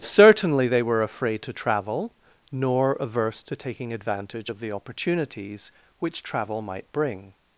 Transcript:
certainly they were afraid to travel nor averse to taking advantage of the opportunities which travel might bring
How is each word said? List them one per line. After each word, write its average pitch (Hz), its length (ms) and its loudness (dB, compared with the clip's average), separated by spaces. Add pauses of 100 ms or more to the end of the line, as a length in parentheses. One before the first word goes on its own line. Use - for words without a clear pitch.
certainly 185 640 6
they 120 140 4
were 113 200 2
afraid 110 420 -2
to - 100 -10
travel 110 580 -2 (400)
nor 131 420 2
averse 113 500 -2
to - 120 -8
taking 120 380 -8
advantage 104 580 -6
of 104 100 -8
the 110 120 -6
opportunities 104 1000 -6 (280)
which - 240 -6
travel 110 380 -4
might 95 320 -10
bring 101 400 -4 (240)